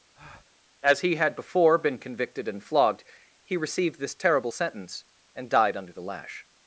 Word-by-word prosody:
As 140 0 +5
he 180 -2 +2
had 155 -1 +1
before 165 -2 +4
been 140 -6 -1
convicted 125 0 -7
and 100 -1 -7
flogged, - - +2 0.4
he 180 - -3
received 160 0 -2
this 140 - -5
terrible 140 -10 +2
sentence, 115 - -6 0.3
and - - -12
died - - +4
under 95 -2 -10
the 85 - -14
lash. 90 -4 -11
140 Hz, 160 wpm, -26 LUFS, 105-170 Hz, 0.4 s, As